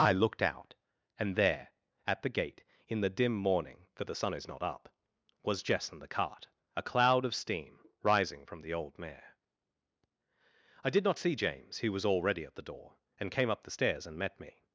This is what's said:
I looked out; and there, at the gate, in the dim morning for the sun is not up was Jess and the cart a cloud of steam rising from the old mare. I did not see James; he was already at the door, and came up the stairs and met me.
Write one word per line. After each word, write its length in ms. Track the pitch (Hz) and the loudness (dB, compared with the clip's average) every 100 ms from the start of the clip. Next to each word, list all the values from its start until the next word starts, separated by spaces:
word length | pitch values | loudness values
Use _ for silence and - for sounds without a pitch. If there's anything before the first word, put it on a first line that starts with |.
I 120 | 107 | 6
looked 280 | 92 110 - | 6 4 4
out; 320 | 90 - - - _ _ _ - | 0 0 -16 -20 _ _ _ -4
and 160 | 101 | 0
there, 320 | 92 95 71 - _ _ _ - | 4 4 2 -8 _ _ _ -2
at 160 | 98 | -2
the 60 | 127 | -2
gate, 340 | 107 78 - _ _ _ | -2 -4 -8 _ _ _
in 140 | 110 | 0
the 80 | 98 | 0
dim 240 | 95 123 | 2 0
morning 540 | 107 98 92 76 - _ | 2 2 2 0 -14 _
for 120 | - - | -10 -8
the 100 | 82 | -4
sun 160 | 104 | -4
is 160 | 78 - | -4 -8
not 140 | 67 | -6
up 260 | 87 69 - _ _ _ _ _ | -6 -6 -14 _ _ _ _ _
was 200 | - 101 | -4 -4
Jess 300 | - 92 - | 0 -2 -2
and 100 | 80 | -12
the 60 | - | -8
cart 400 | - 85 - - _ _ | -4 -4 -6 -20 _ _
a 80 | - | -8
cloud 440 | - 123 123 131 127 | -2 2 4 4 2
of 80 | |
steam 460 | - - 90 71 - - _ | -4 -4 -6 -6 -20 -20 _
rising 440 | 107 104 90 73 71 | 2 4 2 -6 -14
from 160 | 85 | -12
the 100 | 80 | -4
old 260 | 82 73 - | -4 -4 -10
mare. 380 | 82 67 - _ _ _ _ _ _ _ _ _ _ _ _ _ _ - | -12 -12 -20 _ _ _ _ _ _ _ _ _ _ _ _ _ _ -6
I 60 | 131 | 0
did 160 | 165 | 2
not 160 | 196 - | 2 0
see 180 | 175 | -2
James; 440 | 139 90 67 - - | 0 -2 -2 -12 -2
he 100 | 117 | -2
was 160 | 98 | 2
already 400 | 104 95 90 90 | 2 4 2 0
at 120 | 71 - | -6 -10
the 60 | |
door, 340 | - 67 - _ _ _ | -12 -14 -16 _ _ _
and 140 | 98 | -4
came 180 | - 123 | 0 0
up 140 | 107 | 0
the 80 | - | -6
stairs 340 | - 123 73 85 | -2 -2 -2 -8
and 120 | 80 | -6
met 200 | 95 _ | -6 _
me. 260 | 73 _ _ | -20 _ _